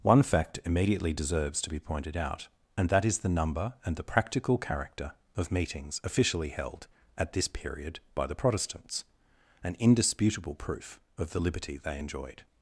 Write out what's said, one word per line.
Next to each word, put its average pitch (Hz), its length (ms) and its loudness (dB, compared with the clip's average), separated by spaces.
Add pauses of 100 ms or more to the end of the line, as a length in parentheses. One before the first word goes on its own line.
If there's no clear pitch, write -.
One 120 220 8
fact - 420 2
immediately 87 480 2
deserves 76 480 0
to - 80 -6
be 78 100 -4
pointed 76 380 -6
out; - 300 -4 (280)
and 92 140 2
that 98 160 6
is 110 140 2
the - 100 0
number 85 460 0 (100)
and 80 120 0
the - 120 -10
practical 123 480 2
character 71 540 -6 (260)
of 87 140 -2
meetings 76 520 -2
officially 85 460 0
held - 380 -8 (320)
at - 140 -2
this 92 140 0
period 71 520 -8 (160)
by 67 100 0
the 71 80 -6
Protestants: - 720 -2 (580)
an 87 140 -4
indisputable 107 800 4
proof - 440 -8 (200)
of - 140 -4
the 90 80 0
liberty 85 360 -2
they 71 240 -8
enjoyed. 69 460 -10 (180)